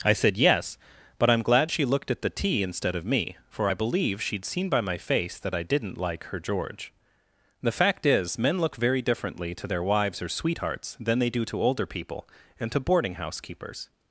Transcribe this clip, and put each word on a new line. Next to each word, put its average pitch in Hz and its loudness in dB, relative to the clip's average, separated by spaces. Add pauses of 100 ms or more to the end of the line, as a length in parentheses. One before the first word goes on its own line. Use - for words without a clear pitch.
I 107 6
said 101 4
yes, 120 2 (420)
but 117 6
I'm 117 4
glad 131 4
she - 0
looked 131 0
at 123 0
the 98 0
tea 131 0
instead 90 -2
of 85 -4
me, 107 -2 (140)
for 104 -2
I 95 2
believe 110 0
she'd 98 -6
seen 185 -4
by 135 2
my 92 -2
face 98 -2
that 92 -4
I 85 -2
didn't 117 -2
like 87 -4
her 92 -6
George. - -4 (680)
The 117 2
fact - 2
is, 107 4
men 147 2
look 165 -2
very 127 2
differently 90 -2
to - -8
their 90 0
wives 101 0
or 87 -4
sweethearts - -4
than 113 2
they 120 2
do 117 0
to 98 -2
older 117 2
people - -8 (300)
and 113 -4
to 143 2
boarding 131 2
house 80 -6
keepers. - -12 (220)